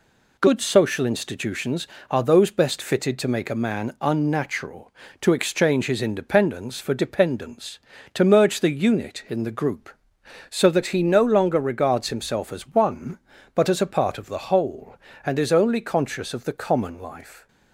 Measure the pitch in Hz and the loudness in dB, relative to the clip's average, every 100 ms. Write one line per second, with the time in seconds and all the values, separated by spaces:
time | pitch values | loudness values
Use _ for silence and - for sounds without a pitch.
0 | _ _ _ _ - 269 - 202 156 - | _ _ _ _ 2 2 4 4 4 0
1 | 123 113 - 104 113 92 123 160 - - | -2 -2 -6 -6 -6 -4 -4 -4 -6 -18
2 | - 131 127 170 202 - 147 - - 131 | -4 -2 4 6 4 2 -2 -2 -4 -2
3 | 135 131 127 120 - 113 117 104 104 - | -2 -4 -2 -2 -4 -4 -2 -4 -6 -4
4 | 143 151 147 156 131 - - 85 - _ | -2 0 0 -2 -4 -8 -10 -16 -20 _
5 | - _ - 156 - - 165 139 120 120 | -20 _ 0 2 -2 0 2 2 0 -4
6 | 113 98 - 202 190 87 110 - - 135 | -4 -6 2 2 2 -2 -12 -10 -6 -4
7 | - - 175 120 80 120 - - _ - | -2 0 0 0 -8 -14 -18 -18 _ -20
8 | - - 185 208 208 - 170 139 208 208 | -16 2 6 6 4 2 -2 0 0 0
9 | - - - 117 113 110 143 87 - _ | -4 -14 -8 -6 -6 -4 -4 -4 -14 _
10 | _ _ - - - - 185 170 - 190 | _ _ -20 -20 -14 2 4 4 0 0
11 | 170 190 240 208 185 160 135 120 135 120 | 4 4 4 4 4 0 -2 0 0 0
12 | - 117 - 113 90 92 - 226 202 98 | -2 -8 -4 -6 -6 -12 -2 2 2 -2
13 | 135 - _ - _ - 165 180 190 - | -12 -14 _ -20 _ 0 0 0 0 0
14 | 104 - 101 95 - 190 139 76 - - | -2 -4 -10 -12 0 0 2 -8 -18 -20
15 | - - - 139 143 165 220 233 - 170 | -20 -8 -4 -2 2 4 4 0 -2 -2
16 | 139 - - 127 - - - 135 92 85 | -2 -6 -8 -8 -8 -10 -2 -2 -2 -8
17 | 87 80 - - _ _ _ | -14 -16 -20 -20 _ _ _